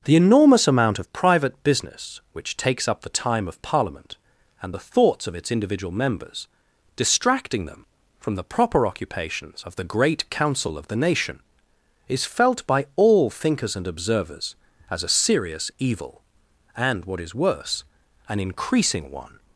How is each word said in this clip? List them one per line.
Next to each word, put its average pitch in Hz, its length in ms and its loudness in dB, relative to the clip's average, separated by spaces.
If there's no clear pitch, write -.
The 147 100 6
enormous 240 520 8
amount 117 300 4
of - 160 -12
private 165 500 2
business - 580 -2
which - 240 -10
takes 131 300 -2
up 107 160 -4
the - 140 -8
time 113 300 0
of - 140 -12
Parliament 98 540 -4
and 92 140 -10
the 95 140 -10
thoughts - 420 2
of 90 80 -8
its 85 160 -8
individual 98 400 -4
members, 110 560 -6
distracting - 680 0
them - 200 -16
from 107 200 -4
the 90 80 -8
proper 170 420 2
occupations - 800 -8
of 90 100 -14
the 92 80 -8
great 131 460 0
council 135 480 -2
of 71 100 -14
the - 80 -6
nation, 135 440 -2
is 127 180 -4
felt 247 420 0
by 135 180 2
all 196 360 6
thinkers 143 440 -2
and 92 120 -6
observers 85 680 -4
as 160 120 -6
a 87 60 -6
serious 92 720 0
evil, 117 420 -4
and, 117 300 -2
what 92 140 -6
is 85 140 -10
worse, 131 500 -4
an 101 100 -4
increasing 95 680 -2
one. 67 300 -16